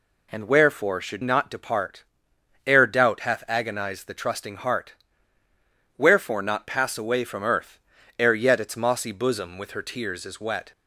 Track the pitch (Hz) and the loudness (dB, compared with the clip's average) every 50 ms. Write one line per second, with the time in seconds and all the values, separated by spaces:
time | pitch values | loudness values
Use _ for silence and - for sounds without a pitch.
0 | _ _ _ _ _ _ - 110 107 101 135 151 156 147 - - 107 101 92 90 | _ _ _ _ _ _ -12 -12 -2 4 6 6 6 6 4 0 -4 -4 -4 -4
1 | - - 110 98 127 127 127 139 - - - - - - 117 104 92 - - - | -6 -8 -10 -8 -2 0 0 0 0 -2 -12 -14 -6 -4 -2 -2 -2 -4 -10 -20
2 | _ _ _ _ _ _ _ _ _ _ _ _ _ 135 139 135 127 107 104 127 | _ _ _ _ _ _ _ _ _ _ _ _ _ 4 6 6 6 6 4 4
3 | 127 117 98 - - 123 113 - - - 113 120 117 113 104 104 101 98 95 92 | 4 4 4 0 -4 -4 -4 -4 -4 -4 -4 -2 -2 -4 -6 -6 -6 -6 -8 -10
4 | - - 98 - - 123 113 - - 113 101 92 - 127 120 95 - - - _ | -12 -16 -14 -6 -6 -6 -6 -6 -10 -12 -14 -6 -4 -2 -2 -2 -4 -10 -20 _
5 | _ _ _ _ _ _ _ _ _ _ _ _ _ _ _ _ _ _ _ - | _ _ _ _ _ _ _ _ _ _ _ _ _ _ _ _ _ _ _ 4
6 | 127 165 202 190 - - 117 101 98 104 104 104 _ - - 135 131 131 - - | 6 6 6 6 2 -2 -4 -4 -2 -2 -4 -4 _ -6 -4 -4 -4 -4 -4 -8
7 | 110 113 123 127 120 - - 101 98 113 113 87 - - - _ _ _ _ _ | -2 -2 -2 -2 -2 -4 -8 -4 -2 0 0 -2 -2 -8 -20 _ _ _ _ _
8 | _ _ _ - 120 117 113 107 117 127 127 110 107 - - 113 117 120 123 - | _ _ _ 2 4 4 4 4 4 4 4 4 2 -8 -6 -2 0 0 0 0
9 | - 117 101 95 120 131 120 104 92 85 90 92 101 - - 107 - - - 127 | -4 -10 -6 -2 -2 -2 -2 -2 -6 -10 -10 -12 -12 -10 -10 -10 -10 -10 -10 -8
10 | 117 101 90 87 - 98 92 - 107 110 107 92 - - _ _ _ | -8 -8 -8 -8 -12 -14 -14 -8 -6 -6 -6 -6 -8 -12 _ _ _